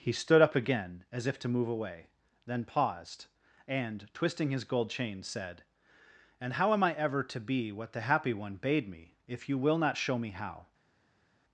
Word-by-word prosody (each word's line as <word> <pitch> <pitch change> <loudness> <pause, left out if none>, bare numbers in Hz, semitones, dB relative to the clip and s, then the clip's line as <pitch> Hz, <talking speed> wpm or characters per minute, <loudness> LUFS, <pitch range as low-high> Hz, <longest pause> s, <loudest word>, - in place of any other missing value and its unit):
He 120 - 0
stood 160 +6 +7
up 155 -1 +8
again, 110 -10 0
as 125 +1 -5
if 135 0 0
to 125 -2 -2
move 120 -1 +1
away; 110 -8 -6 0.4
then 120 0 -3
paused, - - -2 0.4
and, 115 -6 -4
twisting 165 -2 0
his 135 -3 -2
gold 120 -2 -1
chain, 105 -7 -4
said, 90 -2 -8 0.8
"And 125 0 -5
how 185 +9 +3
am 210 -2 +4
I 175 -3 +5
ever 150 -2 0
to 130 0 -8
be 120 -1 -2
what 110 +2 -10
the 120 - -5
happy 140 +2 +3
one 100 -2 -8
bade 135 +2 +1
me, 85 -1 -17
if 120 -1 -9
you 140 -1 0
will 150 +4 +4
not 155 -2 +2
show 130 -3 +1
me 115 -2 -4
how?" 95 -2 -10
125 Hz, 190 wpm, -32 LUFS, 105-140 Hz, 0.8 s, up